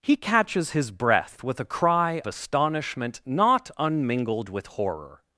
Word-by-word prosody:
He 290 Hz, -, +5 dB
catches 205 Hz, -, +1 dB
his 145 Hz, -6 st, -1 dB
breath 95 Hz, +3 st, +1 dB
with 130 Hz, +1 st, -4 dB
a -, -, -4 dB
cry 170 Hz, -2 st, +2 dB
astonishment 140 Hz, -5 st, -2 dB
not 215 Hz, -, +3 dB
unmingled 125 Hz, -8 st, -1 dB
with 100 Hz, 0 st, -7 dB
horror. 75 Hz, -9 st, -6 dB
145 Hz, 135 wpm, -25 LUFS, 115-170 Hz, -, He